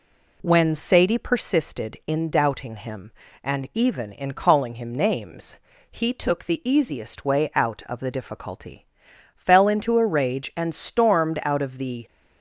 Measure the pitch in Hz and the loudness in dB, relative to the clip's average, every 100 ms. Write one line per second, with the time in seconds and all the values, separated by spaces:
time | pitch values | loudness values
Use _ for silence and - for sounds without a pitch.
0 | _ _ _ _ 175 170 160 156 - 180 | _ _ _ _ 2 4 4 2 4 4
1 | 185 233 - 240 - 160 - - 110 - | 6 0 0 0 2 2 0 -4 -8 -10
2 | - 160 160 151 147 135 120 107 113 107 | -4 -4 0 2 2 0 -10 -10 -10 -10
3 | 98 - - - 135 139 135 226 247 160 | -14 -20 -20 -10 -4 -4 -4 0 0 0
4 | 107 98 139 135 - 151 123 117 120 120 | -8 -8 -8 0 4 4 2 -6 -6 0
5 | 202 139 95 - - - _ _ _ - | 0 0 -6 -8 -8 -8 _ _ _ -4
6 | 233 247 - 170 - 165 247 285 247 131 | -4 -2 -4 -4 -2 -4 0 0 0 -4
7 | 107 - 139 139 151 147 117 107 - 120 | -6 -6 0 0 0 0 -2 -4 -10 -8
8 | 131 127 - 110 - 95 - - _ _ | -6 -6 -8 -12 -10 -12 -14 -18 _ _
9 | _ - _ _ - 185 202 208 214 233 | _ -20 _ _ 4 6 6 0 0 2
10 | 220 156 131 131 - - 165 160 - - | 2 2 0 -4 -6 -6 -4 -4 -4 2
11 | 226 175 160 160 147 143 139 127 131 120 | 4 4 2 -2 -2 -2 -2 -6 -6 -6
12 | 113 _ _ _ | -12 _ _ _